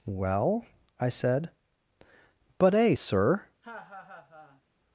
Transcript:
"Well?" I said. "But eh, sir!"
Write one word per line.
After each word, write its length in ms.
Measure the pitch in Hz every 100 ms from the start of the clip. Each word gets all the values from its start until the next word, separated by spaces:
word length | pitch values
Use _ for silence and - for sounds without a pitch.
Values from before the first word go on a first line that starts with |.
| -
"Well?" 580 | 95 95 98 135 226 - _ _ _
I 100 | 127
said. 420 | - 127 131 165 _ _ _ _ _ - _ _ _ _ _
"But 160 | 185
eh, 220 | 202 233
sir!" 540 | 147 - 98 107 196 - _ - 220 - 196 175 175 139 156 147 139 _ _ _